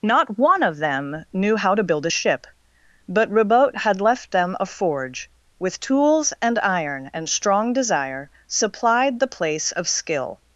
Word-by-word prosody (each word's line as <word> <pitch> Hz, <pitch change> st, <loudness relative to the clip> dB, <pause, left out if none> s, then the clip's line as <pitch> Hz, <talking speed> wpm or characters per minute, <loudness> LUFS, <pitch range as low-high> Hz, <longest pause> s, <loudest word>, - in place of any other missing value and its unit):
Not 225 Hz, +1 st, +3 dB
one 365 Hz, +8 st, +5 dB
of 160 Hz, -, +1 dB
them 150 Hz, +1 st, -4 dB
knew 205 Hz, +4 st, +1 dB
how 195 Hz, -2 st, +2 dB
to 220 Hz, -, +1 dB
build 165 Hz, -4 st, -1 dB
a -, -, -1 dB
ship; 165 Hz, -, 0 dB, 0.6 s
but 220 Hz, +1 st, +2 dB
Ribaut 225 Hz, +6 st, +4 dB
had 205 Hz, -3 st, 0 dB
left 230 Hz, +4 st, +1 dB
them 180 Hz, -1 st, 0 dB
a 195 Hz, -, -2 dB
forge, 140 Hz, -10 st, -5 dB, 0.3 s
with 185 Hz, 0 st, -5 dB
tools 295 Hz, +2 st, +3 dB
and 235 Hz, -1 st, +1 dB
iron, 145 Hz, -8 st, -2 dB
and 160 Hz, 0 st, -8 dB
strong 205 Hz, +9 st, +1 dB
desire 140 Hz, -, -2 dB, 0.2 s
supplied 235 Hz, +4 st, +1 dB
the 270 Hz, -, +2 dB
place 160 Hz, -11 st, -2 dB
of 175 Hz, 0 st, -4 dB
skill. -, -, -2 dB
200 Hz, 165 wpm, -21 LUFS, 160-235 Hz, 0.6 s, one